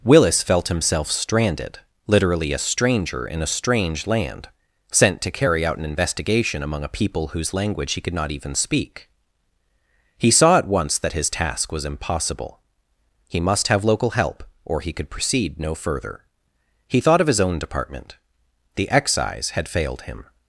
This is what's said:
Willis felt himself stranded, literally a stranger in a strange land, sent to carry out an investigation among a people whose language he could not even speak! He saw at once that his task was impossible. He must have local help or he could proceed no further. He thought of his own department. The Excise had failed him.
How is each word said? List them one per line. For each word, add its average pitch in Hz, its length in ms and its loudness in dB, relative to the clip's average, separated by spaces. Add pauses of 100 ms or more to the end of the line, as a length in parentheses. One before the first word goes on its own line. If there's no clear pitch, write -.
Willis 117 380 8
felt 87 280 2
himself 82 420 -2
stranded, - 680 -2 (280)
literally 87 460 2
a 67 40 -2
stranger 90 720 -2
in 80 140 -4
a 78 120 -2
strange 95 540 -2
land, 87 420 -4 (420)
sent - 300 4
to 90 100 -4
carry 82 340 0
out 82 120 -2
an 80 80 -6
investigation 85 800 -2
among 73 200 -4
a - 140 -10
people 85 300 -2
whose 80 260 -4
language 95 400 -2
he - 80 -6
could 85 120 -6
not 76 180 -4
even 71 240 -8
speak! - 540 -4 (1080)
He 117 140 4
saw 165 260 6
at - 100 0
once 92 300 0
that - 160 -4
his - 160 -2
task - 420 -4
was 76 140 -6
impossible. - 760 -6 (680)
He 90 120 -2
must 95 280 0
have 104 160 2
local 110 280 2
help - 320 -2 (220)
or 76 140 -2
he 80 140 -6
could 76 160 -8
proceed 80 500 -2
no 80 160 -4
further. 64 480 -6 (640)
He 127 120 2
thought 165 220 4
of 156 60 2
his 110 120 2
own 90 200 2
department. - 580 -8 (580)
The - 140 -2
Excise - 640 0
had 78 160 -4
failed 69 360 -4
him. - 260 -14 (180)